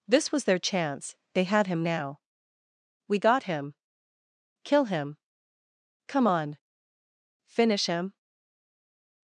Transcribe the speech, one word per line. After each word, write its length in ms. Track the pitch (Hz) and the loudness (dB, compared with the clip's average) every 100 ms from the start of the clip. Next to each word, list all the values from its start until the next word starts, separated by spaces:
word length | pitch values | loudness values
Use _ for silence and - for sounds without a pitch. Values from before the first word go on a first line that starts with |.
| - | 4
This 240 | 262 - | 2 2
was 140 | 294 | -2
their 140 | - 185 | 0 0
chance; 560 | - 185 156 139 - - _ | 0 -2 -4 -6 -12 -18 _
they 100 | 185 | -2
had 240 | 185 214 190 | 0 0 0
him 160 | 165 | -2
now. 360 | 170 165 139 143 _ _ _ _ _ _ _ _ - | -2 -4 -6 -12 _ _ _ _ _ _ _ _ -4
"We 120 | 202 | 2
got 260 | 220 262 | 2 2
him! 300 | - 156 143 - _ _ _ _ _ _ _ _ | 0 -6 -6 -14 _ _ _ _ _ _ _ _
Kill 220 | - 285 240 | 2 2 2
him! 320 | 165 143 151 _ _ _ _ _ _ _ _ - | -2 -4 -10 _ _ _ _ _ _ _ _ -4
Come 180 | 277 | 2
on! 340 | 226 175 151 151 _ _ _ _ _ _ _ _ _ | 2 2 -2 -10 _ _ _ _ _ _ _ _ _
Finish 420 | - 233 202 - | 0 2 2 -2
him!" 260 | 170 190 _ _ _ _ _ _ _ _ _ _ _ _ | -4 -6 _ _ _ _ _ _ _ _ _ _ _ _